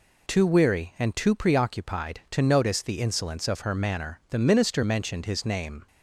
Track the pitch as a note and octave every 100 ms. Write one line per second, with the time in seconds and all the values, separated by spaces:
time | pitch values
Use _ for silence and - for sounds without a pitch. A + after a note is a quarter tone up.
0 | _ _ - F#3+ F#3+ E3+ D3 F2+ E2+ -
1 | A#2 - G#3 G#3+ F#3+ C#3 B2 - - F2+
2 | D#2 - _ - C3+ C#3+ A2 G2 - F#2+
3 | A#2 - F2 E2 - G2 A2 G2 G2+ F2+
4 | D#2 D#2+ _ A#2+ B2 A3 A#3 - G#2+ A2+
5 | - F2+ F#2+ G2 A2 G2 D#2+ D2 - _